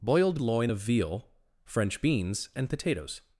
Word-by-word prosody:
Boiled 165 - +4
loin 115 -2 +2
of 110 -3 0
veal, 115 +1 0 0.4
French 105 -4 -1
beans 100 - +1
and 130 0 -2
potatoes. - - -3
115 Hz, 140 wpm, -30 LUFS, 105-130 Hz, 0.4 s, Boiled